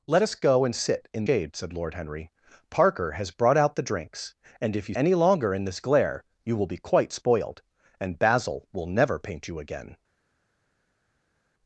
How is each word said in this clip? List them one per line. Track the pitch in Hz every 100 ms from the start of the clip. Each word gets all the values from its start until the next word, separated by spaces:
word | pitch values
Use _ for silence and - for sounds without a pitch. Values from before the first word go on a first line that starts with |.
| -
"Let | 165
us | 214
go | - 151 127
and | 131
sit | 113 - - _
in | 113
shade," | 104 123 76
said | - 87
Lord | 85 82
Henry. | 90 78 76 82 _ _ - _
"Parker | - 185 185 85
has | 78 95
brought | - 120 147
out | 147
the | -
drinks, | 131 95 78 - - _ _ _
and | 117
if | 104 95
you | 104
any | 156
longer | 180 175 196 110
in | 95 98
this | 92
glare, | 123 143 90 65 _ _ -
you | 113
will | 92
be | 87
quite | - 175 120
spoiled, | - 123 113 - - _ _ _ _
and | 95 85
Basil | 110 120 - 69 _
will | 95 85
never | 98 135 80
paint | - 80 -
you | 82
again. | 71 71 58 - _ _ _ _ _ _ _ _ _ _ _ _ _ _ _ _